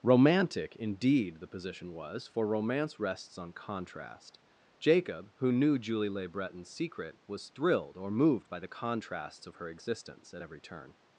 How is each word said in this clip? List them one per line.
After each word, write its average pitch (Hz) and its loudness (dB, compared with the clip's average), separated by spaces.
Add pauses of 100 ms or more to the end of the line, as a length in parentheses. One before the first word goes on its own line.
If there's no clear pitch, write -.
Romantic, 131 6
indeed, 107 2
the 87 -12
position 90 -10
was, 80 -10
for 113 0
romance 117 0
rests 95 -4
on 85 -10
contrast. 85 -10 (400)
Jacob, 104 2
who 127 2
knew 139 4
Julie 107 -2
Le 98 -6
Breton's 90 -8
secret, 95 -8
was 101 -10
thrilled 113 0
or 95 -6
moved 120 4
by 90 -8
the 90 -10
contrasts 107 -6
of 90 -16
her 85 -10
existence 82 -8
at 85 -12
every 78 -14
turn. 67 -16 (240)